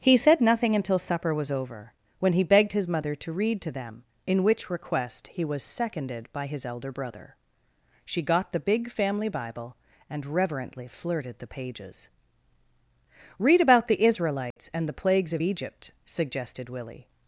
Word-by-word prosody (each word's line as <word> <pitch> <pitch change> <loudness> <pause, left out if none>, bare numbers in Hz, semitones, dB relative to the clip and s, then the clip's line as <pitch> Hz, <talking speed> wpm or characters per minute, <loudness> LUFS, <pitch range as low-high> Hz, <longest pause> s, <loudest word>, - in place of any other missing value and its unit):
He 260 -1 +8
said 305 +5 +7
nothing 230 -1 +4
until 195 -2 +2
supper 170 -2 0
was 150 -2 -2
over, 120 -5 -6 0.3
when 190 -1 +3
he 185 +2 +4
begged 200 +4 +6
his 205 -3 -1
mother 155 -3 -2
to 150 +3 -8
read 210 +4 -1
to 160 - -5
them, 120 -4 -10 0.2
in 190 0 +2
which 215 -1 +1
request 130 -9 -3
he 175 -3 -3
was 145 -3 -3
seconded 135 - -2
by 140 -1 -5
his 140 -2 -7
elder 120 +2 -7
brother. 125 -5 -10 0.7
She 170 - -3
got 170 +5 +1
the 170 - -1
big 225 +6 0
family 205 -1 -1
Bible 120 - -8 0.3
and 150 -2 -7
reverently 145 -6 -3
flirted 150 -2 -6
the 125 - -13
pages.... 125 -8 -8 1.3
"Read 315 - +6
about 245 -6 +7
the 220 - +2
Israelites 155 - +1
and 165 -1 -2
the - - -10
Plagues 190 -3 +2
of 160 -1 -1
Egypt," 180 +2 -4
suggested 130 -5 -3
Willie. 125 0 -11
165 Hz, 165 wpm, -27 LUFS, 130-200 Hz, 1.3 s, He